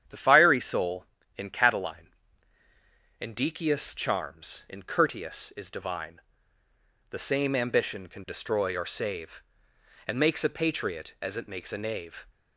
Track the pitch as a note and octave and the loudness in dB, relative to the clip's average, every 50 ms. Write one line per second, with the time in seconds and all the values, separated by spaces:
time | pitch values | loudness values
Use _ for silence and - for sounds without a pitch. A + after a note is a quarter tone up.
0 | _ - - - - C3 C#3 D3+ E3+ E3+ C#3+ B2 - - - G#2+ F#2 F2 F2+ F#2 | _ -16 -14 0 6 8 10 10 10 8 6 4 2 0 0 2 2 0 -2 -4
1 | - _ _ _ _ _ _ - G2+ G2 - - B2 A#2+ A2 G2+ F#2 E2 D#2+ E2+ | -8 _ _ _ _ _ _ -8 -8 -8 0 4 4 4 4 4 -4 -4 -8 -10
2 | D#2+ _ _ _ _ _ _ _ _ _ _ _ _ _ _ _ _ _ _ _ | -20 _ _ _ _ _ _ _ _ _ _ _ _ _ _ _ _ _ _ _
3 | _ _ _ _ - A2+ G#2+ A2 B2+ D#3+ - - E3 D#3 D3 C#3 - - - - | _ _ _ _ -10 -8 -2 -2 -2 -2 -2 -2 0 0 0 0 -2 -8 -6 -4
4 | - C#3 G#2 F#2 D#2+ C#2+ D2 D#2+ - - - - - - F#2+ G2 F#2 - - - | 0 0 0 0 -2 -6 -10 -14 -10 -10 -10 -10 -10 -12 -14 -14 -10 -4 2 2
5 | D#3+ C#3+ - G#2 E2+ D#2+ - - - - - G#2+ G2 - - G2+ F2+ F#2+ F2+ E2 | 2 2 2 -6 -8 -8 -6 -8 -8 -8 -10 -10 -12 -8 -8 -6 -4 -4 -4 -4
6 | D#2+ D#2+ F2 - _ _ _ _ _ _ _ _ _ _ _ _ _ _ _ _ | -6 -8 -12 -20 _ _ _ _ _ _ _ _ _ _ _ _ _ _ _ _
7 | _ _ - A#2 - - C3+ C#3 C#3+ C#3 C#3 B2+ A#2+ B2 G#2+ A#2+ G#2+ - - G2 | _ _ -6 -4 0 0 0 2 2 2 0 0 0 4 2 2 2 2 -8 -10
8 | F#2+ E2+ - G#2 F#2+ - - - - - A2 G#2 G2 F#2 F#2 F2+ F2 - - - | -12 -12 -14 -14 -10 -8 -8 -6 -2 0 2 2 2 2 0 -2 -4 -4 -2 -2
9 | A#2 G#2 G2 E2+ D#2+ - - - _ _ _ _ _ _ _ _ _ _ - - | -2 -4 -4 -6 -10 -12 -16 -20 _ _ _ _ _ _ _ _ _ _ -20 -10
10 | - - A#2 B2+ D3 D#3+ D#3+ - - D3 - - E3 E3 - - - G2+ E2+ D#2+ | -8 -6 0 2 2 2 2 2 -2 -2 -2 0 -2 -2 -2 -2 -4 -4 -4 -6
11 | D#2 - - _ - G2 F#2+ A2+ G2 - G2 F#2 - - A2 G2+ G#2 A2 A2 G2 | -10 -14 -10 _ -8 -6 -6 -6 -8 -8 -10 -10 -8 -6 -6 -4 -4 -4 -4 -6
12 | E2+ E2+ - - - - _ _ _ _ _ | -8 -10 -14 -18 -18 -20 _ _ _ _ _